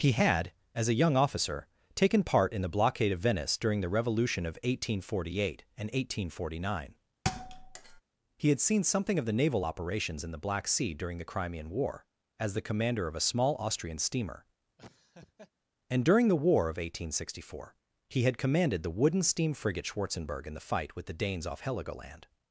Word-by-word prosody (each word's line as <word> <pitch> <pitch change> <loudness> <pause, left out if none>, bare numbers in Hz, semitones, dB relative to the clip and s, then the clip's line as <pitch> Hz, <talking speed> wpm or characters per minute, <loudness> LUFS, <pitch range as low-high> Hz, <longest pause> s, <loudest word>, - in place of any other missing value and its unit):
He 140 -3 +6
had 90 -4 +3 0.2
as 115 0 0
a 115 - +4
young 165 +3 +5
officer 135 +1 +2 0.3
taken 195 +2 +5
part 130 - +3
in 95 -4 -3
the 90 0 -4
blockade 105 0 +3
of 95 - -2
Venice 120 +7 +2
during 105 -3 0
the 90 - -3
revolution 115 -4 +1
of 80 - -8
eighteen 125 -4 -1
forty 90 -2 -4
eight 100 -3 -2
and 105 +1 -6
eighteen 120 -9 -2
forty 80 +3 -7
nine; 95 -8 -4 1.4
he - - 0
had 145 -3 +4
seen 215 -1 +5
something 195 -1 +2
of 150 - -3
the 110 -2 -1
naval 130 - +2
operations 85 -1 -3
in 85 - -8
the 80 -2 -11
Black 100 -1 -2
Sea - - +2
during 85 +3 -7
the 85 - -9
Crimean 85 -5 -6
War, - - -3 0.3
as 110 -3 -2
the 110 - -2
commander 110 -3 -1
of 80 - -7
a 80 - +3
small 130 +5 +3
Austrian 95 -7 -3
steamer, - - -2 1.4
and 125 -1 +1
during 225 +7 +7
the 165 -7 +4
war 170 - +5
of 80 - -8
eighteen 85 -1 -6
sixty 75 - -4
four - - -14 0.4
he 125 -2 +1
had 130 -2 +3
commanded 135 - +2
the 85 -1 -5
wooden 160 - +4
steam 160 -3 +3
frigate 100 -7 -3
"Schwarzenberg" 85 -9 -4
in 75 - -10
the 80 - -13
fight - - -3
with - - -11
the 80 - -9
Danes 95 -5 -3
off - - -8
Heligoland. - - -7
105 Hz, 190 wpm, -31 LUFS, 85-130 Hz, 1.4 s, during